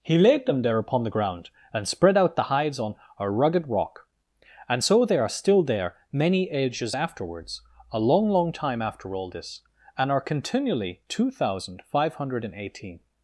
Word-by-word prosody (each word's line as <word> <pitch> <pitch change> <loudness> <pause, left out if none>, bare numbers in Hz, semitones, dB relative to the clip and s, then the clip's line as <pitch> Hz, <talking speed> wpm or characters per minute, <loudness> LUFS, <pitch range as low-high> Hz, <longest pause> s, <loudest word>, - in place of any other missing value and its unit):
He 165 -1 +2
laid 260 - +6
them 130 - +1
there 115 -2 +2
upon 120 +3 -1
the 110 - -4
ground, 95 -5 -3 0.2
and 110 -4 -4
spread 190 - +5
out 180 -4 +4
the - - 0
hides 140 0 0
on 105 -2 -4 0.2
a 100 0 -3
rugged 150 - +2
rock: 110 -5 -3 0.6
and 120 0 0
so 225 - +6
they 215 - +2
are - - +1
still 195 -1 +4
there 105 - -2 0.2
many 180 +6 +1
ages 125 -5 -2
afterwards, 90 - -6 0.3
a 110 - -2
long, 180 - +4
long 175 -4 +2
time 135 -7 -4
after 100 -3 -6
all 95 -1 -6
this, 85 -3 -12 0.4
and 130 +1 +1
are 135 -1 +2
continually 145 - -3
two 240 +4 -1
thousand 95 - -4
five 150 +2 0
hundred 130 -5 -5
eighteen. 100 -3 -12
130 Hz, 180 wpm, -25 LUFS, 105-170 Hz, 0.6 s, laid